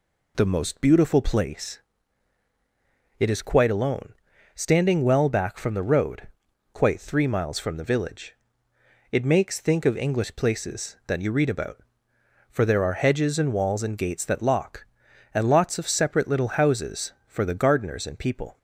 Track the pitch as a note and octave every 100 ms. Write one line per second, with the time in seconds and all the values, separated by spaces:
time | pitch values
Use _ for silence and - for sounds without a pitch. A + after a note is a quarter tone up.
0 | _ _ _ - G2+ F2+ - - C#3 D#3+
1 | D#3 C#3+ - A2+ D2 - - - _ _
2 | _ _ _ _ _ _ _ _ _ _
3 | _ _ A2 G#2+ - C#3 B2 G2+ C3+ B2
4 | - _ _ _ _ - - D#3+ F#3 F3
5 | B2 C3+ D3 A#2 F#2 - A#2+ G#2 F#2+ D3
6 | D2+ B1+ - _ _ _ _ - B2 -
7 | - D3 C#3+ A2+ D#2+ - - D#2+ D#2 B2
8 | F2 - - _ _ _ _ _ _ _
9 | _ B2+ B2+ E3 F#3+ - - E3 D3+ A2
10 | C#3 B2+ G#2+ - B2 A2 - - - -
11 | - F2 G2+ B2 C#3+ G2+ - - _ _
12 | _ _ _ _ _ - A2 G#2 F#2 F2+
13 | C#3 C#3+ D3 D3+ D3 G2+ F#2+ G#2 A2 G#2
14 | F2+ E2+ - G#2+ B2 A#2+ - - - _
15 | _ _ _ A2 A2+ D3+ F3 - D#3+ -
16 | D3+ D#3+ - C3+ B2 - D3+ A#2+ C#2 G1+
17 | - _ _ - F#2+ F2+ C3 C#3+ F#2+ C2+
18 | - C#2+ B2+ B2 B1+ _